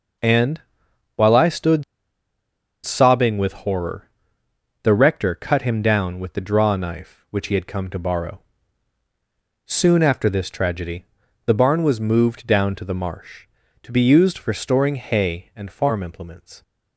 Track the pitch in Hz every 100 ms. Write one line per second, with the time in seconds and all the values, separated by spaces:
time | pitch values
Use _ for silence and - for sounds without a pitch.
0 | _ _ 113 117 123 160 _ _ _ _
1 | _ - 110 120 165 - 160 156 139 _
2 | _ _ _ _ _ _ _ _ - -
3 | 127 123 120 104 98 - 101 92 85 90
4 | _ _ _ _ _ _ _ _ 110 104
5 | 143 - 95 85 - 139 127 113 107 107
6 | 92 90 92 - 95 104 107 98 87 82
7 | - _ _ 104 - 101 87 98 92 90
8 | 87 87 85 - _ _ _ _ _ _
9 | _ _ _ _ _ _ _ - 175 170
10 | 156 131 107 95 90 - 92 87 87 85
11 | _ _ _ _ - 110 131 165 156 113
12 | 110 117 117 - - 104 98 95 90 92
13 | 90 80 - - _ _ _ _ - 123
14 | 123 151 185 - - 104 - 131 143 139
15 | - 110 92 85 - 113 101 _ 143 107
16 | 87 - 85 67 _ - _ _ _